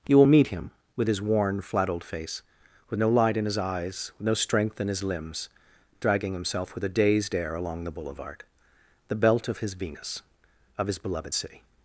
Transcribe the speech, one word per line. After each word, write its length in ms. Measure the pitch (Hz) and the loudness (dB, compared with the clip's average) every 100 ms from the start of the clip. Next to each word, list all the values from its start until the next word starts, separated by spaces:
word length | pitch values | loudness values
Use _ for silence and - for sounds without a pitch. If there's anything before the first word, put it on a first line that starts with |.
| - | 6
You 100 | 139 | 8
will 80 | |
meet 240 | 139 151 135 | 10 8 6
him, 240 | 87 - _ _ - | -2 -10 _ _ -4
with 120 | 113 | -2
his 140 | 98 | 0
worn, 400 | 104 107 98 98 | 0 2 2 -2
flat 280 | - 104 95 | -2 -2 0
old 140 | 85 | -4
face, 380 | - 80 82 - _ _ _ _ _ | -6 -10 -8 -12 _ _ _ _ _
with 100 | 104 | 0
no 80 | 110 | 2
light 280 | 120 110 107 | 4 4 2
in 100 | 107 | -2
his 120 | 101 | -2
eyes, 540 | 92 92 87 95 - _ | -4 -4 -6 -8 -14 _
with 80 | 107 | -2
no 80 | |
strength 460 | 110 - 110 107 - | 0 2 2 0 -2
in 80 | 101 | -4
his 160 | 95 | -2
limbs, 460 | 98 85 80 - - _ _ _ _ _ | -4 -4 -6 -12 -14 _ _ _ _ _
dragging 340 | 113 101 98 | 0 0 -2
himself 400 | 92 90 95 92 | -6 -4 -6 -6
with 100 | - | -6
a 40 | 98 | -2
dazed 460 | 92 104 107 101 | 2 4 4 0
air 200 | 90 80 | -4 -4
along 300 | 82 87 85 | -4 -4 -6
the 80 | 85 | -8
boulevard 520 | 80 73 69 67 71 - _ _ _ _ _ _ | -8 -10 -10 -12 -14 -20 _ _ _ _ _ _
the 80 | 110 | 2
belt 320 | 110 117 - | 4 4 0
of 120 | 110 | -6
his 120 | 107 | -6
Venus, 500 | 95 90 73 - - _ _ _ _ _ - | -6 -8 -8 -12 -12 _ _ _ _ _ -6
of 100 | 101 | -4
his 120 | 95 | -4
beloved 360 | 98 82 78 | -4 -6 -4
city. 340 | - - - _ _ | -8 -8 -16 _ _